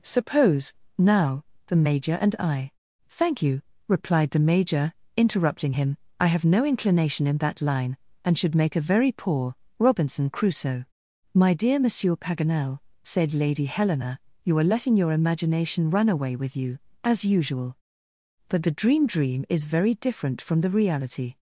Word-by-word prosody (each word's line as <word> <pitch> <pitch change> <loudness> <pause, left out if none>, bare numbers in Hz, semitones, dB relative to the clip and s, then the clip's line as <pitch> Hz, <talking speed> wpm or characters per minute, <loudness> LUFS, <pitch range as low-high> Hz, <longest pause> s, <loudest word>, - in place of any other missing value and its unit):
Suppose 240 - +3 0.2
now, 180 -8 +3 0.2
the 180 - -2
Major 150 0 +2
and 210 0 +2
I" 140 -6 -3 0.4
"Thank 335 - -1
you," 135 -2 0 0.3
replied 175 -7 +1
the 150 0 +2
Major, 165 -3 +1 0.2
interrupting 185 -11 +1
him; 140 +1 -1 0.2
"I 180 - +5
have 170 0 +1
no 195 +11 +4
inclination 175 - +1
in 145 +1 0
that 150 0 -3
line, 130 -2 -2 0.3
and 175 -2 +2
should 165 0 +1
make 155 0 +2
a 155 -2 -1
very 230 +8 +4
poor 135 - -3 0.2
Robinson 160 - +2
Crusoe." 140 -8 -1 0.5
"My 185 -2 +5
dear 250 - +1
Monsieur 205 -8 +2
Paganel," 160 -5 -3 0.2
said 160 -5 0
Lady 145 -1 0
Helena, 140 -6 -2 0.3
"you 165 -3 +2
are 165 +4 +3
letting 235 0 +2
your 170 -5 +2
imagination 165 0 0
run 210 +5 +3
away 135 -7 -2
with 135 0 -6
you, 130 -1 -5 0.3
as 235 -4 +1
usual. 140 -10 -1 0.7
But 180 -2 -1
the 160 -4 0
dream 285 +7 +3
dream 135 - -2
is 165 -3 0
very 170 +10 +1
different 195 - -4
from 165 -1 0
the 185 +1 0
reality. 135 - -2
165 Hz, 155 wpm, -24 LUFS, 145-195 Hz, 0.7 s, I